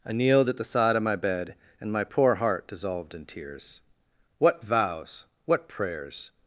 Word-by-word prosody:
I 110 - -7
kneeled 130 +2 +4
at 125 - -3
the 115 - -4
side 115 -1 +2
of 110 - +1
my 110 -2 +1
bed 90 -2 -4 0.2
and 105 - -7
my 105 -1 0
poor 130 0 +3
heart - - -2
dissolved 90 -4 -8
in 80 -3 -14
tears. 70 -2 -14 0.6
What - - +4
vows! - - -2 0.2
what - - 0
prayers! 70 - -8
110 Hz, 175 wpm, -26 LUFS, 90-120 Hz, 0.6 s, kneeled